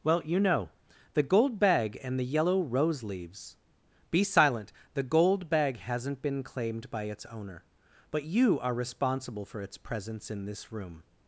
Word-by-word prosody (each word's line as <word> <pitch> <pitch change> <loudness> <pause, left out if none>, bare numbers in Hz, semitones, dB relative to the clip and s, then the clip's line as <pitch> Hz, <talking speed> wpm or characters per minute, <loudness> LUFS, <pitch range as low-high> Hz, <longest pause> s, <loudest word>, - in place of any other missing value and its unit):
"Well, 165 +3 +3
you 170 +4 +1
know, 175 - +2 0.4
the 150 - +4
gold 215 - +4
bag 115 - +3
and 130 -1 -3
the 125 - -1
yellow 160 +8 +2
rose 145 -1 0
leaves..." 95 -2 -9 0.5
"Be 175 +4 +4
silent! 125 - +4 0.2
The 140 - -1
gold 170 +5 +3
bag 150 -6 +2
hasn't 125 +4 -5
been 140 -2 -2
claimed 115 -3 -6
by 110 -2 -5
its 105 +1 -7
owner. 100 -7 -12 0.4
But 150 -1 -2
you 215 +8 +4
are 125 0 -1
responsible 125 -3 -3
for 105 - -9
its 100 0 -10
presence 110 -1 -8
in 100 -2 -6
this 105 +3 -9
room! 90 -7 -10
130 Hz, 170 wpm, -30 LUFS, 110-160 Hz, 0.5 s, the